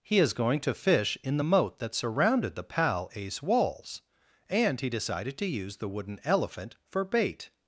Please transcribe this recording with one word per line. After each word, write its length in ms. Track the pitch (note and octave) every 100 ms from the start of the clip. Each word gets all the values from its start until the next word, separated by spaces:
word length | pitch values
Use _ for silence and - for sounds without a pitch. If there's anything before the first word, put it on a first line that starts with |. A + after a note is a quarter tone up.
He 160 | - G#3
is 140 | C#3
going 260 | - A#2 D3
to 120 | -
fish 440 | A#2 - C#3+ G#2 -
in 140 | C3 D3
the 60 |
moat 380 | D#3 F#3+ G#2 -
that 160 | A2+
surrounded 600 | - A#2+ A2+ F#3+ B3+ A#2
the 80 | E2
Pal 480 | F2 - D#3+ F2+ F#2
ace 280 | G#2 G2 -
walls, 580 | D3+ B3 B2 - - - _ _ _ _ _
and 300 | G3+ A3+ B2+
he 80 | C3
decided 480 | A2 - F2 A2 C#3
to 80 |
use 320 | G3 B2 F#2+ -
the 120 | G#2
wooden 300 | G2+ G2 G2+
elephant 520 | C#3+ F#3 G#2+ - G2 - _
for 160 | F#3+
bait. 460 | F#3+ A#3 C3 D#2+ - _